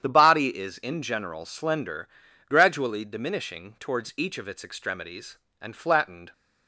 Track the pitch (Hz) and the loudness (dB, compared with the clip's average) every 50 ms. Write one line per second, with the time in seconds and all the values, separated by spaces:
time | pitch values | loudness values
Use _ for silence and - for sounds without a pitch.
0 | - 139 127 151 151 160 160 160 139 127 - - 95 98 92 - - 123 160 165 | -4 6 8 8 10 10 8 6 2 0 -2 -6 -8 -8 -10 -8 -8 -6 -6 -6
1 | 135 117 113 107 104 87 80 80 85 - - - 151 160 156 156 123 90 78 78 | -4 -4 -4 -4 -4 -6 -8 -10 -10 -12 -10 -6 -2 -2 -2 -2 -4 -6 -8 -10
2 | - _ _ - _ - _ _ _ _ 139 156 180 190 160 143 135 120 107 104 | -12 _ _ -20 _ -20 _ _ _ _ 6 8 8 8 6 0 -2 -2 -2 -4
3 | 110 104 104 107 120 165 208 165 - - 90 82 87 101 117 _ - - 131 120 | -6 -6 -8 -6 -4 -4 -4 -4 -6 -8 -12 -12 -14 -18 -18 _ -6 -4 -4 -4
4 | 110 - - - 160 185 - 135 101 101 92 - - 90 - - - 104 92 90 | -4 -6 -6 -4 -4 -4 -4 -8 -8 -10 -10 -12 -12 -14 -14 -8 -6 -6 -6 -6
5 | 85 85 87 92 - - - _ _ _ _ _ - 113 110 - - 165 165 151 | -10 -12 -12 -14 -16 -16 -20 _ _ _ _ _ -14 -14 -14 -8 0 2 2 2
6 | - - 90 85 87 - _ _ _ _ _ _ _ | 2 0 -10 -18 -18 -20 _ _ _ _ _ _ _